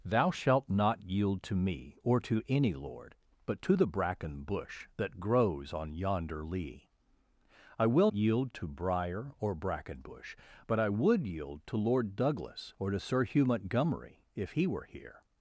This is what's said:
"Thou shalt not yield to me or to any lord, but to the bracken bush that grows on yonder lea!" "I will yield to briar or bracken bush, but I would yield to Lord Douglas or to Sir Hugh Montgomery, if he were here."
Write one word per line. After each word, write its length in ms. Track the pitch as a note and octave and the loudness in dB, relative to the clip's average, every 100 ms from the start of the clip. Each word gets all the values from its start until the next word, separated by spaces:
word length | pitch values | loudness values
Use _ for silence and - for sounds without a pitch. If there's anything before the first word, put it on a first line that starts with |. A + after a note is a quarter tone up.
"Thou 280 | F#2 A#2+ E3+ | 2 2 2
shalt 360 | - C3+ C3 - | 2 4 2 4
not 360 | G2 G#2 A2+ | 2 2 2
yield 400 | F2 G2 G2+ G2 | -2 0 2 0
to 120 | - | -2
me 400 | F#2+ F#2+ D#2 C2 - | 0 0 -2 -8 -6
or 180 | - B2 | 2 2
to 200 | - A2 - | 2 -2 2
any 260 | C3+ C#3+ | 2 2
lord, 400 | C2+ C#2 A#2+ A#2+ - _ _ | 0 -8 -12 -16 -20 _ _
but 160 | - - | -6 -4
to 140 | - | 2
the 100 | F#3+ | 2
bracken 560 | C3 F#2+ F2 F2+ D#2+ C#2+ | 2 2 -2 -2 -6 -8
bush 440 | C#2+ G2 - - - - | -6 -6 -6 -14 -12 -4
that 220 | G2+ F#2+ | -4 -4
grows 540 | G2 B2 G#2+ D2 C#2+ | 0 4 4 0 -6
on 180 | E2 D#2 | -6 -6
yonder 500 | D#2 F#2+ F#2+ E2 D#2 | -4 -2 -2 -2 -6
lea!" 460 | D#2 F#2 D2+ - _ _ _ _ _ _ _ - - - | -4 -4 -6 -10 _ _ _ _ _ _ _ -20 -20 0
"I 80 | |
will 240 | A2+ C3+ C#3+ | 2 4 4
yield 420 | G#2 G#2+ A2+ C3 | 4 4 4 0
to 120 | - E2+ | -4 -8
briar 680 | D2 F2+ F2+ F2 F#2 C#3 - | -4 0 0 0 -4 -8 -4
or 160 | G#2+ | -4
bracken 460 | E2+ F#2 D#2 - C2+ | -2 -2 -4 -6 -12
bush, 340 | - - - - - - - | -12 -14 -16 -18 -20 -20 -2
but 120 | A2 | 0
I 100 | G#2+ | 2
would 380 | G#2 E3 A#3 A2+ | 4 4 4 0
yield 340 | E2 C#2+ D2 - | -4 -8 -10 -4
to 100 | A2+ | 0
Lord 400 | G#2+ B2+ A2 G2 | 2 2 0 0
Douglas 560 | C3 C3 C2 - - - | 0 0 -8 -12 -16 -6
or 120 | G2 | -2
to 80 | G2 | -2
Sir 260 | - B2+ | 0 0
Hugh 200 | A#2 C#3+ | 2 4
Montgomery, 800 | B2+ A#2 F#2+ A#2+ D#3+ C2+ A#1+ - _ | 4 2 0 0 2 -2 -8 -20 _
if 180 | - G2 | -6 -4
he 140 | - F3+ | 0 0
were 180 | F#2 | -2
here." 380 | - - A#1 - _ _ | -6 -16 -16 -20 _ _